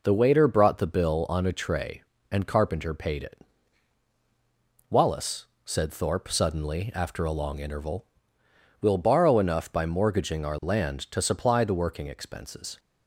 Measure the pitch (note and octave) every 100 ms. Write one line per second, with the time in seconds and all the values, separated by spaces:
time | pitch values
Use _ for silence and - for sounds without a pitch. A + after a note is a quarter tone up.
0 | - G2+ B2 C#3+ D3 G#2+ G#2 E2 F2+ F#2
1 | E2 D#2 - F2+ F#2 F2+ - E2 - -
2 | _ _ _ G2+ F#2+ A2+ G#2 D#2+ E2 D2+
3 | - D2 - - - _ _ _ _ _
4 | _ _ _ _ _ _ _ _ _ A#2
5 | D#3 - - - - _ - - D#2 -
6 | E2 F#2 - - E2+ D#2 D2 D#2+ G#2+ F#2
7 | F2 - D#2+ D#2 C#2+ C#2+ D2 D2 D2+ F2+
8 | _ _ _ _ _ _ _ _ G#2 F#2+
9 | G#2+ C#3+ E3+ A#2 F#2 D#2+ - E2 E2 E2+
10 | G#2+ F#2+ - D#2 D2 D2+ E2+ G#2+ D2+ C#2
11 | - - - G2 B2 A#2+ A2 F2+ E2+ -
12 | C#2+ C#2 - - - - - - _ _